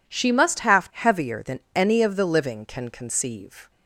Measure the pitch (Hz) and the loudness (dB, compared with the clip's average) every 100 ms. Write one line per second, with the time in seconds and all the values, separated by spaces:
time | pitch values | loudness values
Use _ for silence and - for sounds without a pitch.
0 | _ - 247 247 349 - 233 190 - - | _ -2 0 4 2 0 4 2 2 0
1 | 233 185 131 110 - 131 _ - 190 226 | 2 2 -2 -6 -8 -10 _ 0 2 4
2 | 220 190 185 160 135 107 107 - 123 - | 2 0 2 2 0 -10 -12 -10 -10 -10
3 | 120 - 127 110 95 - - _ | -6 -4 -6 -8 -14 -20 -20 _